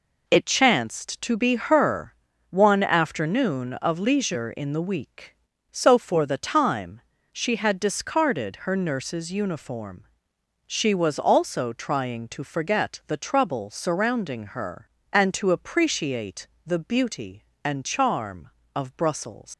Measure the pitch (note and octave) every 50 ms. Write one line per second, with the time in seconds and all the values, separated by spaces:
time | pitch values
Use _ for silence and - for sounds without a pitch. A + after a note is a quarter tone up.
0 | _ _ _ _ _ _ - - - - - - C4+ B3+ G3+ C3+ A#2 A2 - -
1 | - - - _ - - A#3+ G3+ A#3+ B3 B3+ A3+ - - D#4 D4 A3+ C#3+ G#2 E2+
2 | D#2+ - _ _ _ _ _ _ _ _ - F3+ G#3 G#3 G3+ G3 G3 - - E3+
3 | D#3+ - - - D#3+ D#3 F#3+ C4 C#4 G3+ C#3 B2+ B2 B2 B2+ - - D#3+ D#3+ E3+
4 | G3 A#3+ C#4+ C#4+ A3+ - F#3 B2 A#2 A2+ - - C#3+ C#3+ C#3+ D#3+ F3 F#3+ G3+ D3+
5 | A2 _ _ - - - _ _ _ _ _ _ _ _ _ - - - B3 A#3
6 | - - G3 D#3+ D3+ C3+ C#3 C#3+ - - - D#4 C#4 G#3+ C3+ G#2+ F#2+ E2+ G2 A2+
7 | _ _ _ _ _ _ _ - - A#3+ A#3 G3 G#3 G#3+ G3 F3+ G#3 G3+ - -
8 | - - - D#4+ D#4+ D4 G#3+ C#3+ A2 G2 - - - F#3+ F#3+ F#3+ F#3 E3 C#3 C3+
9 | - - - E3+ E3 E3 F#3 G3+ G#3 G3 E3 C#3 - - B2+ A2+ G#2+ G2 F#2 -
10 | - _ _ _ _ _ _ _ _ _ _ _ _ _ - - - A3 G3+ F3+
11 | E3+ D#3 C#3+ - - - A3+ D4+ F4 - - E3 B2+ A#2 A2+ - - - D3+ C#3
12 | C3 B2 A#2+ A#2 A#2 A2+ - - C#3+ - - E3+ D#3 D#3+ G#3 G#3 C3+ G2+ - -
13 | _ - D3+ D3 - - - C4+ C4 F3 C#3+ A#2 G2+ G#2 - - - F#3+ E3+ F3+
14 | G#3+ A#3 B3+ A#3+ G3 D3 C3 A2+ G#2 G2 - C3 G#2+ F2+ F2 - - _ _ _
15 | _ _ - G3+ G3 F#3+ - - G#3 F#3+ F3 D#3+ _ - - E4+ E4+ D4 - -
16 | E3+ C#3 C3 A#2 G#2+ G2 - - - _ _ _ _ D#3 F3 E3+ D#3 _ A#3+ B3+
17 | C4 A3+ - - F#3 F#2 F#3+ G#2+ _ _ _ _ _ C#3+ C#3+ C#3 C3 - - -
18 | C4+ A#3+ F#3 C3+ A2+ G2+ F#2 F2 D2 - _ _ _ _ _ C#3 C3+ B2+ _ -
19 | E3+ D#3+ C#3+ - - A#2+ G2+ - - - -